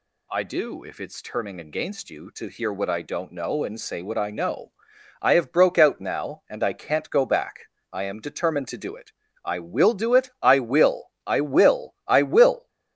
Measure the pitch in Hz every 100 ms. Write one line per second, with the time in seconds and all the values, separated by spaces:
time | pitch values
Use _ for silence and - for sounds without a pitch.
0 | _ _ _ 104 101 143 233 143 71 -
1 | 92 - - 120 104 90 78 92 156 202
2 | - 76 92 - 107 - 113 98 95 87
3 | 82 87 90 87 85 147 120 110 - 90
4 | 95 110 104 110 180 - - _ _ _
5 | - _ 117 165 135 170 185 175 151 -
6 | 95 82 95 156 _ 107 104 95 - 156
7 | - 143 127 92 - - - _ _ 92
8 | 98 104 143 - 170 151 127 110 95 -
9 | - _ _ _ - 90 85 104 190 202
10 | 226 247 254 _ 123 139 117 143 123 -
11 | - _ - 120 147 139 196 80 73 _
12 | - 131 139 180 214 - _ _ _